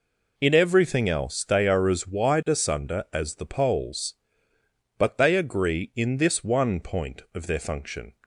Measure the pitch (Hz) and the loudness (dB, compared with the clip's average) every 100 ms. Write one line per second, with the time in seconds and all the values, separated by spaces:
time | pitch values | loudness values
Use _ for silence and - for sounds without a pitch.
0 | _ _ _ _ 143 156 175 185 175 131 | _ _ _ _ 4 4 6 4 4 0
1 | 107 78 67 - - 101 101 95 95 90 | 0 0 -2 -8 0 2 4 4 4 0
2 | 92 98 120 156 156 151 - 73 69 87 | -2 0 2 2 0 -2 -2 -4 -4 -8
3 | - 78 78 - - - 135 85 62 - | -6 -6 -6 -8 -10 -2 0 0 -4 -8
4 | - _ _ _ _ _ _ _ _ _ | -10 _ _ _ _ _ _ _ _ _
5 | 104 - 143 185 147 98 90 80 - - | -2 2 2 2 -2 0 0 0 -4 -4
6 | 117 131 160 - 107 123 123 90 - 92 | -2 0 0 0 -2 0 0 -2 -4 -6
7 | 71 65 _ 87 80 78 - 73 69 71 | -6 -10 _ -12 -4 -4 -4 -8 -8 -14
8 | 55 _ | -14 _